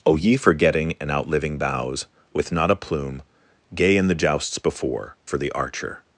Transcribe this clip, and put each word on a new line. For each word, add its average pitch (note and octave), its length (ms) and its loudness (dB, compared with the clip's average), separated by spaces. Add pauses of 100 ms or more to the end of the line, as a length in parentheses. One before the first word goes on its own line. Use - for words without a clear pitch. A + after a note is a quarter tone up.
O D#2+ 100 6
ye F#2+ 200 4
forgetting D#2+ 640 2
and D2 120 -4
outliving D2 480 -2
boughs, C2+ 480 -4 (260)
With - 200 -2
not E2 200 2
a G2 40 4
plume, C#2 460 -6 (520)
gay F#2 240 4
in F#2+ 100 2
the F2+ 80 2
jousts D2+ 420 -2
before, B1+ 680 -4
For - 120 -4
the C#2+ 140 -2
Archer! - 520 -8 (140)